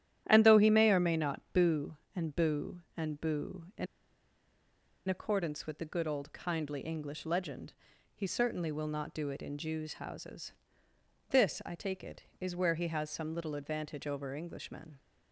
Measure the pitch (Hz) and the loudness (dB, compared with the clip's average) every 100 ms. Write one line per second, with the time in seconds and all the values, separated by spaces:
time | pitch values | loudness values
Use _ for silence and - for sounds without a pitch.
0 | _ _ - 220 220 214 214 214 220 185 | _ _ 6 8 10 10 8 6 6 6
1 | 175 165 147 - _ 180 175 156 156 156 | 4 2 0 -2 _ 4 4 2 -2 -10
2 | _ - 160 156 160 147 - 175 _ - | _ -4 -2 2 2 0 -4 -10 _ -6
3 | 156 147 160 151 143 175 165 - 180 _ | -4 -2 -2 -2 -4 -8 -14 -10 -10 _
4 | _ _ _ _ _ _ _ _ _ _ | _ _ _ _ _ _ _ _ _ _
5 | 185 185 - 202 165 147 - 151 156 170 | -6 -4 0 0 0 -4 -8 -8 -4 -2
6 | 151 143 143 - - 165 143 143 - 160 | -2 -4 -6 -8 -4 -2 -2 -4 -4 -4
7 | 147 147 160 175 175 131 - _ _ _ | -6 -8 -2 -2 -2 -10 -12 _ _ _
8 | _ _ 190 - 240 202 165 147 151 151 | _ _ -4 0 0 0 -4 -2 -4 -4
9 | 151 160 147 139 147 147 160 160 156 - | -4 -4 -4 -4 -8 -6 -4 -6 -6 -10
10 | - - - 170 - _ _ _ _ _ | -10 -10 -12 -12 -14 _ _ _ _ _
11 | _ _ _ 269 190 - - 175 196 190 | _ _ _ 4 4 0 -10 -6 -6 -6
12 | - 151 _ _ 185 180 180 160 170 160 | -10 -14 _ _ -8 0 0 0 -2 -4
13 | 151 - 156 165 160 147 143 156 151 143 | -4 -6 -6 -4 -6 -8 -6 -6 -6 -8
14 | 147 143 139 143 170 165 - - - 139 | -6 -6 -6 -8 -8 -10 -12 -14 -14 -20
15 | _ _ _ | _ _ _